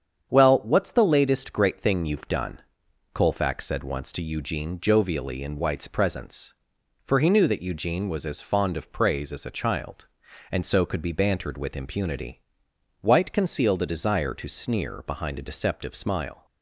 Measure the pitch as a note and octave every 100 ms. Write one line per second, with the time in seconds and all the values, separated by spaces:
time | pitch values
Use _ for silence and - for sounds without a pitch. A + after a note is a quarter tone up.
0 | _ _ _ C3 C3 C3 A2 E3 - -
1 | G3+ D3 C3+ C3+ - - G2+ - A2 F#2
2 | D#2+ D2 - D#2 G#1 - _ _ _ _
3 | _ - E2+ - C#2 C2 - C#2+ C2+ C2+
4 | C2+ - D#2+ D#2 C#2 D#2 D#2 F2 G#2 G#2+
5 | F#2 D2+ C2+ B1+ C#2+ D2 D#2+ D2+ - -
6 | F#2+ C#2+ A1 - - _ _ _ _ _
7 | - C3+ D#3 G#3 D#3 G#2+ F2+ E2 F2 E2+
8 | G2+ D#2 D2+ D2 - G2+ G2 D#2 - -
9 | G#2+ C#2+ C#2+ C#2+ - - A#2 F2 - -
10 | - _ _ - - F#2+ - G2 F2 E2+
11 | E2+ D#2 G2+ F2+ D2 C#2+ C2+ C#2 C2+ G2+
12 | F#2 C#2 A#1+ - _ _ _ _ _ _
13 | G2+ C#3 F#3 - F#3 - A2+ F#2 E2+ E2
14 | G#2+ G2+ C#2 - - - - A2 D2 G1+
15 | - D2 D#2 C#2 C#2+ - G2+ - C2+ -
16 | G2+ F#2 C#2+ - _ _